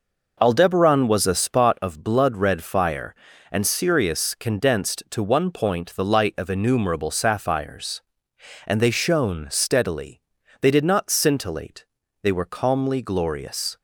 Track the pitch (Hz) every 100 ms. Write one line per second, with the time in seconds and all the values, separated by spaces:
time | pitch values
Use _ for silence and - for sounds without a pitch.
0 | _ _ _ _ 117 117 180 180 165 139
1 | 123 107 95 90 - 127 120 - 92 78
2 | 107 117 139 104 98 87 - 98 87 69
3 | 58 _ - - _ 98 101 - 180 170
4 | 92 76 - - 117 104 135 110 85 -
5 | - - 101 135 180 - 107 87 87 -
6 | 95 110 107 - 92 95 110 127 95 80
7 | 78 - 113 104 - 78 73 62 - -
8 | _ _ _ _ - - - 107 117 113
9 | - 165 117 82 71 - - 135 101 78
10 | 69 - _ _ _ _ 139 143 156 196
11 | - - 156 139 98 76 - - _ _
12 | _ _ 104 90 87 - 123 135 135 135
13 | 113 92 82 73 65 - - -